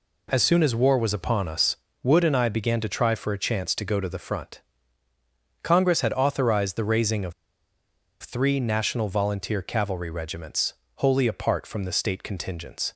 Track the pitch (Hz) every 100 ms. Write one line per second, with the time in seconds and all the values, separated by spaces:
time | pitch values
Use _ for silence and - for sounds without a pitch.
0 | _ _ - 127 - 175 151 117 135 131
1 | 110 101 - 110 87 78 - - _ _
2 | 123 165 170 135 120 107 110 117 107 -
3 | 117 110 - 101 - 107 90 - 98 101
4 | 92 90 - 110 - - _ _ _ _
5 | _ _ _ _ _ _ - 175 180 170
6 | 117 - 139 143 123 107 98 104 107 113
7 | 107 107 92 - _ _ _ _ _ _
8 | _ _ - 120 139 139 117 107 107 123
9 | 104 101 101 101 - 104 - 113 104 92
10 | 85 82 80 87 80 - - - _ -
11 | 135 131 120 - - 87 - 104 92 -
12 | - 95 - 98 - 85 80 - -